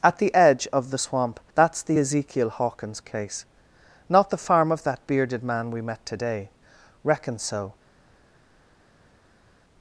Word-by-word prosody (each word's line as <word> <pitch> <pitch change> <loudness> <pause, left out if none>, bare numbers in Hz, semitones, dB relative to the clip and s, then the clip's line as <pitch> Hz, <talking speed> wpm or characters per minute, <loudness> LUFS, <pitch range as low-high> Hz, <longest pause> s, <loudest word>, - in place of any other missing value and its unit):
"At 175 - +6
the 200 0 +1
edge 140 -8 +7
of 135 -1 -1
the 135 - -3
swamp? 125 -3 -2 0.2
That's 165 +1 +4
the 155 -2 +1
Ezekiel 140 -4 0
Hawkins' 115 -3 -5
case." 105 -3 -8 0.6
"Not 195 +2 +6
the 200 - -2
farm 165 -3 +3
of 160 0 -2
that 140 -4 -4
bearded 130 -4 0
man 115 -1 -4
we 115 0 -6
met 115 -1 -9
today!" 110 -5 -6 0.5
"Reckon 150 -5 -1
so." 100 -1 -6
130 Hz, 140 wpm, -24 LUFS, 115-155 Hz, 0.6 s, edge